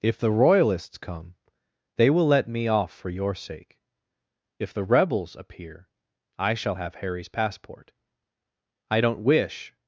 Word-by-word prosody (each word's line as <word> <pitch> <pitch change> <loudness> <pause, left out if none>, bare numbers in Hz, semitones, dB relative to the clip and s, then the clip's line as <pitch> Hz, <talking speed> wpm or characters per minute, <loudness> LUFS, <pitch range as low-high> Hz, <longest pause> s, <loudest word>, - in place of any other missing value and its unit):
If 115 +1 0
the 115 -1 0
Royalists 110 - +3
come, 85 0 -13 0.6
they 115 - +5
will 165 +2 +3
let 140 -4 +3
me 115 0 -3
off 105 -5 +1
for 90 - -10
your 100 +2 -4
sake; - - -14 0.8
if - - -7
the - - -4
rebels - - +1
appear, 80 -3 -17 0.5
I 110 +3 0
shall 100 -4 -4
have 90 0 -8
Harry's 90 -2 -6
passport. 110 -3 -6 1.0
I 110 +1 +2
don't 115 -2 +1
wish 140 +9 0
110 Hz, 145 wpm, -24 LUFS, 90-115 Hz, 1.0 s, they